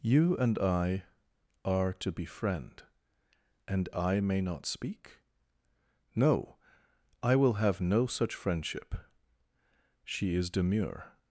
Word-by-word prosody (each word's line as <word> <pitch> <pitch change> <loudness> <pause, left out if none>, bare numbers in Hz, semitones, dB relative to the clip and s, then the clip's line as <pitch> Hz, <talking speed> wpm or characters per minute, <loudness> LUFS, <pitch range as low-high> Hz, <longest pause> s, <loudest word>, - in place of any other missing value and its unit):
You 155 +10 +5
and 120 -3 +2
I 90 0 +1 0.6
are 95 -1 +1
to - - -4
be - - -6
friend, - - -5 0.9
and 95 -2 -1
I 90 +3 +1
may 95 -1 +1
not 85 -7 -4
speak? - - -6 1.0
No; - - +3 0.6
I 125 +2 +5
will 135 -2 +6
have 105 -4 +1
no 105 +8 +3
such 115 -2 -1
friendship! 85 -5 -4 1.1
She 95 -3 -2
is 90 0 0
demure. 95 +2 -1
95 Hz, 115 wpm, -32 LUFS, 90-110 Hz, 1.1 s, will